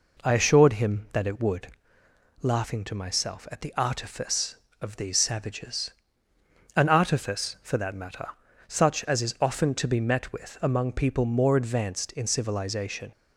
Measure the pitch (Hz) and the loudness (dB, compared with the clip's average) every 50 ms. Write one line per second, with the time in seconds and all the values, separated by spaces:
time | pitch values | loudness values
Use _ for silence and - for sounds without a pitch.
0 | _ _ _ - - 135 120 113 - - - 147 151 143 113 104 117 107 104 104 | _ _ _ -4 0 2 2 4 4 6 10 10 10 8 8 4 0 0 0 -2
1 | 104 - - 113 98 101 98 - 117 104 90 87 - - - _ _ _ _ _ | -6 -2 -2 -2 -2 -2 -2 0 0 -2 -2 -2 -8 -16 -20 _ _ _ _ _
2 | _ _ _ _ _ _ _ - - 127 117 117 110 - - 110 101 - 110 101 | _ _ _ _ _ _ _ -4 0 0 0 0 0 -2 -6 -8 -6 -6 -8 -8
3 | 92 90 - - - - 92 - - - - - - 147 - - 123 123 123 - | -6 -4 -4 -4 -4 -4 -8 -10 -14 -14 -12 -10 -12 -6 -2 -2 0 0 -2 -4
4 | - - - - - - - - - - - _ _ _ _ _ - 104 104 - | -8 -12 -8 -8 -4 -2 -2 -2 -2 -4 -8 _ _ _ _ _ -12 -10 -8 -8
5 | 104 95 90 - - - 120 110 - 107 104 - - - - - - - - _ | -8 -2 0 0 0 0 -2 -6 -6 -8 -10 -10 -12 -8 -8 -8 -8 -8 -12 _
6 | _ _ _ _ _ _ _ _ _ _ _ _ _ - _ - 143 147 156 165 | _ _ _ _ _ _ _ _ _ _ _ _ _ -2 _ 2 4 4 4 4
7 | 180 - 156 131 - - 101 - - - - - _ - - 110 101 95 98 95 | 4 2 0 -2 -2 -4 -6 -4 -6 -8 -10 -14 _ -4 -2 -2 -2 -4 -6 -8
8 | 92 90 - - - - - _ _ _ _ _ - _ - - 170 151 - - | -12 -12 -10 -12 -12 -12 -12 _ _ _ _ _ -20 _ 0 2 2 2 2 0
9 | - - 143 117 117 117 - - 143 131 - - 165 147 131 - - 127 127 117 | -2 -2 -2 0 0 -4 0 0 0 0 2 2 0 0 2 0 0 0 0 0
10 | 113 113 123 127 - - - - - - - - - 139 127 127 123 127 120 - | 2 2 0 0 -2 -6 -10 -10 -10 -14 -8 -2 -2 0 0 0 0 0 0 2
11 | 147 135 - - 123 117 117 120 127 135 139 139 123 113 120 120 107 98 92 - | 0 2 2 2 0 2 2 4 4 4 4 4 2 2 -2 -2 -2 -2 -4 -6
12 | - - - - 117 107 - - 110 110 104 101 98 98 107 104 101 101 - - | -8 -8 -6 -6 -2 -2 -2 -2 0 -2 -2 -2 -2 -4 -4 -4 -4 -4 -6 -10
13 | 104 101 - _ _ _ _ | -10 -14 -18 _ _ _ _